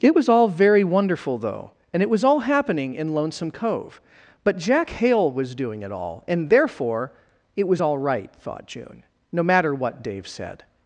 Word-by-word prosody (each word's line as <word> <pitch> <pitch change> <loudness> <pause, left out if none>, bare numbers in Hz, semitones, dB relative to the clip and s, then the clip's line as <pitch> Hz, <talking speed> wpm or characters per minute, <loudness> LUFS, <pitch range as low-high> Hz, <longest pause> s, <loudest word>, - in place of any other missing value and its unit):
It 290 +8 +6
was 305 -8 +3
all 230 0 +6
very 200 +3 +5
wonderful, 180 -8 0
though, 115 - -8 0.2
and 170 - 0
it 200 - +2
was 220 +2 +1
all 285 +2 +5
happening 220 - -1
in 155 0 -5
Lonesome 155 +1 -4
Cove, 225 +5 -6 0.4
but 205 -2 +1
Jack 270 - +1
Hale 230 - +2
was 130 -1 -5
doing 115 -6 -7
it 100 - -11
all 90 -4 -9
and, 170 -3 -2
therefore, 130 - +2 0.4
it 200 -1 -1
was 180 -2 +1
all 150 -3 0
right, 135 -2 -3
thought - - -13
June - - -16 0.3
no 170 0 0
matter 175 -4 +3
what 125 -4 -6
Dave 95 -2 -9
said. - - -13
170 Hz, 190 wpm, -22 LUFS, 135-220 Hz, 0.4 s, It